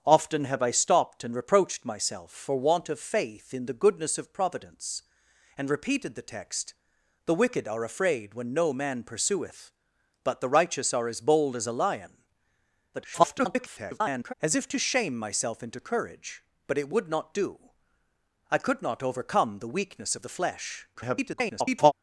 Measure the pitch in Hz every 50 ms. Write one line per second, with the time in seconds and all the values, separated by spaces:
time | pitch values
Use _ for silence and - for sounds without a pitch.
0 | _ 143 156 151 - - 156 151 143 123 135 123 127 123 117 - - - 185 165
1 | 127 - _ _ - 117 120 123 - - 196 202 180 - - - - 120 107 101
2 | - - 110 92 85 - - - - - 139 131 123 151 170 175 170 - 151 -
3 | - - - 220 165 113 107 - - - - 127 123 120 127 117 190 208 196 165
4 | 160 143 - - 131 _ _ - 190 175 - 123 104 87 80 _ - - - -
5 | _ _ _ _ _ _ _ _ _ _ _ - 139 135 147 - - - 277 269
6 | - 165 117 127 - - - 104 90 _ - - - - - _ _ _ _ _
7 | _ _ _ _ _ - 165 170 247 240 - 147 110 107 107 113 117 113 - -
8 | 190 185 151 117 104 101 104 120 120 120 131 160 170 160 131 127 143 143 131 120
9 | 107 - 117 101 - - 202 175 117 87 - - - - _ _ _ _ _ _
10 | _ _ _ _ _ 131 - - - 127 135 156 175 175 - 147 123 - - 123
11 | 117 117 113 - 113 143 151 160 151 139 123 123 107 120 117 127 170 202 165 110
12 | 90 - - _ _ _ _ _ _ _ _ _ _ _ _ _ _ _ _ 135
13 | - - - - 165 - - - 262 196 - 254 - - - - 107 92 123 -
14 | 214 151 135 123 120 - 262 _ - 160 156 269 254 - - 254 - - - 262
15 | 226 170 127 113 107 104 101 - - 120 110 - 123 117 - 123 _ - 233 233
16 | 143 87 - - - - - - _ _ _ _ _ - 139 143 143 135 165 233
17 | 185 160 160 156 - - _ 202 190 120 78 - - - _ _ _ _ _ _
18 | _ _ _ _ _ _ _ _ _ _ 151 151 - 240 269 - 185 139 113 -
19 | 135 131 123 127 117 - - 208 160 117 101 98 120 117 123 190 196 - - -
20 | 107 - - 120 - - - - 185 156 107 - - - - - - _ _ -
21 | 113 123 123 - 269 - 170 - 254 202 113 98 123 262 254 - - 151 - _